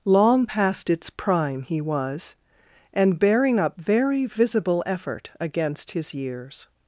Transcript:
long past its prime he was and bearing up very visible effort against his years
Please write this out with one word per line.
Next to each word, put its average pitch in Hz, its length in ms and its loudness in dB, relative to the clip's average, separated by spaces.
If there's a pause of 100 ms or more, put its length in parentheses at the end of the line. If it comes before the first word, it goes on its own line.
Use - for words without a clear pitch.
long 220 440 4
past 196 440 -2
its 165 200 -2
prime 147 540 -2
he 156 180 -4
was 143 560 -4 (560)
and 190 260 2
bearing 233 400 4
up 160 180 0
very 262 480 0
visible 214 600 0
effort 180 540 -6
against 156 520 -4
his 160 220 -6
years 131 540 -10 (200)